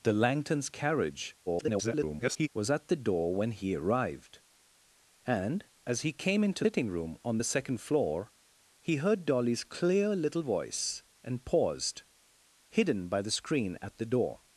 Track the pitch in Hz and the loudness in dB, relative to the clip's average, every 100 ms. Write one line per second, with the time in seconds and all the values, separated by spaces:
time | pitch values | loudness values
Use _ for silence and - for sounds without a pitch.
0 | 113 107 120 143 143 151 135 - 147 156 | 2 4 4 2 -2 -2 -4 -4 0 2
1 | 80 71 - - 90 85 113 104 107 151 | 0 -2 -12 -8 -2 -2 0 0 0 -2
2 | 78 76 127 - 151 107 104 120 - 160 | -2 -2 -4 -2 -2 -2 0 -2 0 -2
3 | 110 87 85 95 113 101 95 80 85 123 | 0 0 0 0 -2 -2 -2 0 2 2
4 | 113 67 - - _ _ _ _ _ _ | 0 -4 -14 -20 _ _ _ _ _ _
5 | _ _ - 110 98 185 - _ - 123 | _ _ -2 0 0 -2 -6 _ -4 -2
6 | 156 - 190 202 208 180 220 202 117 87 | -2 -2 0 2 2 2 0 2 -2 -2
7 | 82 78 120 113 120 139 131 120 - 147 | -4 -6 -2 0 0 -2 -2 -6 0 0
8 | 95 78 107 _ _ _ _ _ - 151 | 2 -2 -4 _ _ _ _ _ -2 0
9 | 180 214 151 127 120 120 - - 175 196 | 2 0 2 2 2 0 -4 0 2 4
10 | 208 196 151 165 147 95 58 - - - | 2 2 0 -2 0 0 0 -4 -6 -6
11 | _ _ - 127 - 170 101 69 - - | _ _ -6 -6 2 4 4 0 -6 -8
12 | - _ _ _ _ _ _ - 196 107 | -18 _ _ _ _ _ _ 0 2 0
13 | 87 98 104 - - 151 98 85 98 - | 0 -2 0 -4 -2 -2 0 -4 -10 -8
14 | 113 123 82 57 _ | 0 2 0 -2 _